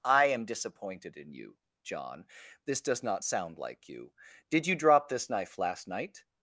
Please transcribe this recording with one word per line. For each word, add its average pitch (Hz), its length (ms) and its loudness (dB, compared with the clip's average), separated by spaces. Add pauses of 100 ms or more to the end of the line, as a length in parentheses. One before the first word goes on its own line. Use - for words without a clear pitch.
I 139 220 8
am 123 200 2
disappointed 95 720 -8
in 73 160 -16
you, 52 240 -16 (260)
John. 71 420 -8 (400)
This 135 160 -2
does 127 220 -2
not 104 220 -2
sound 85 360 -4
like 62 300 -10
you. 62 240 -14 (380)
Did 160 160 2
you 185 80 2
drop 151 340 6
this 123 200 -4
knife - 300 -4
last 87 280 -4
night?" 107 380 -8 (180)